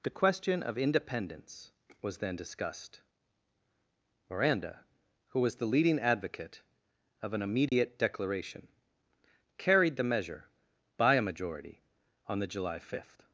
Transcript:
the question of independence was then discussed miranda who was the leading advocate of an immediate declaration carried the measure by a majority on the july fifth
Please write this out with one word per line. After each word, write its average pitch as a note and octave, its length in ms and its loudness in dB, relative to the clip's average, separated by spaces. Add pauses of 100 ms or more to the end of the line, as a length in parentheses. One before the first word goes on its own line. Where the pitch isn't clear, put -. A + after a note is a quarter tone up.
the B2+ 60 0
question F#3 540 2
of A2+ 160 -4
independence B2 920 -2 (280)
was G2 160 -4
then F#2+ 180 -4
discussed - 680 -8 (1300)
miranda F#2+ 560 0 (440)
who C3 120 0
was A#2+ 140 2
the A#2+ 100 -4
leading D3+ 340 4
advocate G2 640 -2 (600)
of G#2+ 120 -6
an G#2 80 -2
immediate B2 580 0
declaration G2 720 -4 (880)
carried F3+ 400 4
the B2 120 0
measure F2 360 -4 (500)
by B2+ 200 6
a B2+ 60 4
majority E2+ 600 -6 (460)
on G2+ 120 -2
the G2+ 80 -2
july F2+ 320 -6
fifth - 540 -12